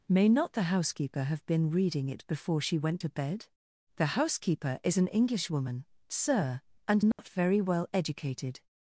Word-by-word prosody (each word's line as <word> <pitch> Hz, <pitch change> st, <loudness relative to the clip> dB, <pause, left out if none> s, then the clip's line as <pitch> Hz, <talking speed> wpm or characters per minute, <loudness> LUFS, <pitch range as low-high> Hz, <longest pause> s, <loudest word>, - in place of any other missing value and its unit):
"May 190 Hz, +1 st, +6 dB
not 285 Hz, +10 st, +4 dB
the 225 Hz, -, 0 dB
housekeeper 155 Hz, -6 st, -1 dB
have 150 Hz, +2 st, -3 dB
been 160 Hz, -1 st, +2 dB
reading 165 Hz, -5 st, 0 dB
it 135 Hz, -, -10 dB
before 160 Hz, +1 st, -2 dB
she 150 Hz, +4 st, 0 dB
went 160 Hz, +4 st, -2 dB
to 165 Hz, -3 st, -4 dB
bed?" 150 Hz, +9 st, -5 dB, 0.5 s
"The -, -, +1 dB
housekeeper 160 Hz, -, 0 dB
is 175 Hz, +1 st, +1 dB
an 185 Hz, 0 st, +4 dB
Englishwoman, 160 Hz, -, 0 dB, 0.2 s
sir, 160 Hz, -, 0 dB, 0.3 s
and 210 Hz, 0 st, +4 dB
not 215 Hz, +2 st, +2 dB
very 190 Hz, +1 st, +2 dB
well 175 Hz, -3 st, 0 dB
educated. 140 Hz, -7 st, -3 dB
170 Hz, 165 wpm, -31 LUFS, 145-195 Hz, 0.5 s, May